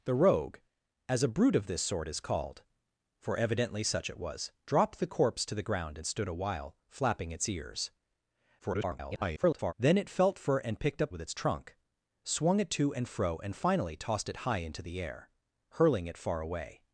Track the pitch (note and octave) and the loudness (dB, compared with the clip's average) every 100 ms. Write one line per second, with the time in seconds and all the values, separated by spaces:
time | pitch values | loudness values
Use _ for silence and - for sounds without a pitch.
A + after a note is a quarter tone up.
0 | - B2+ F#3 G2 C2+ - _ _ _ _ | 0 6 6 6 0 -10 _ _ _ _
1 | - B2+ B2+ A2+ C4 D3 G2+ E2+ - F2+ | -2 0 2 4 4 4 0 -4 -2 -2
2 | D#2 D2+ - F#2 C#2 - _ _ _ _ | -2 -6 -2 -2 -2 -10 _ _ _ _
3 | _ _ - G#2 A2+ A2+ A#2 G#2 G#2+ F#2 | _ _ -4 0 2 2 0 0 0 0
4 | - - E2+ C2+ - _ - D3 G#3+ - | -4 -6 -8 -6 -10 _ 2 4 4 0
5 | E3+ - B2+ - - G#2 G2+ F#2+ D#2+ D#2 | -4 2 2 2 -4 -4 0 -2 -2 -6
6 | - - F#2+ F2 G2 F2 C#2+ _ _ - | -6 -2 -2 -2 -2 -2 -6 _ _ -2
7 | B2+ G#2 E2+ E2 - F2+ A#1+ G#1+ - _ | 0 0 -4 -4 -4 -4 -6 -8 -8 _
8 | _ _ _ _ _ _ - F#2+ F#2 D2+ | _ _ _ _ _ _ -4 -2 -2 -4
9 | C#2 - F#2+ D#2 F3 - F#2+ - B2+ G3 | -8 -2 -2 2 2 2 -4 2 4 4
10 | - - F#3+ F#3+ - C3+ A#2 G#2+ D3 - | 2 2 2 2 0 0 0 -2 -2 0
11 | D#3 E2+ D#2+ - D3+ D#2 - _ _ _ | -4 -2 -8 -2 -2 -2 -6 _ _ _
12 | _ _ - - D#3 G3+ G3+ - C#3+ B2 | _ _ -6 0 2 2 0 0 0 0
13 | B2 - F2+ E2 G2+ F#2+ F3+ F#3+ F2+ D#2 | -4 0 0 0 -6 -2 2 2 0 -4
14 | - G#2+ - F#2 C3 G#2 E2 - D#2+ F2+ | -2 -2 -2 -6 -2 -2 -4 -8 -8 -6
15 | E2 A#1+ - _ _ _ _ - E3 A2 | -6 -8 -16 _ _ _ _ 4 4 6
16 | E2+ - G#2 E2 D#2+ E2+ C2 - _ | -2 -6 -4 -2 -2 -4 -6 -14 _